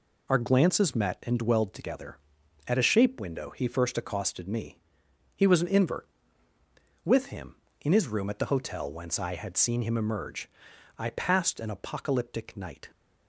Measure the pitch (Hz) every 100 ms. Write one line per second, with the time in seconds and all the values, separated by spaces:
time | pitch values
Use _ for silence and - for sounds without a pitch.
0 | _ _ _ 135 117 127 170 - 190 113
1 | 98 - - 120 113 113 107 - - 82
2 | 73 - _ _ _ _ - 127 151 214
3 | 254 - 92 80 76 - 123 - 123 -
4 | - 101 98 - 90 113 80 - _ _
5 | _ _ _ _ 196 170 175 196 180 87
6 | _ _ _ _ _ _ _ _ _ _
7 | 160 262 - 92 65 - _ _ 143 202
8 | 143 104 98 - 131 139 - 87 73 80
9 | 85 - 90 90 95 - - 120 110 117
10 | 107 107 - - - _ - - - -
11 | 117 - - 185 - - 110 101 - -
12 | - 131 120 117 - 104 92 73 - _
13 | _ _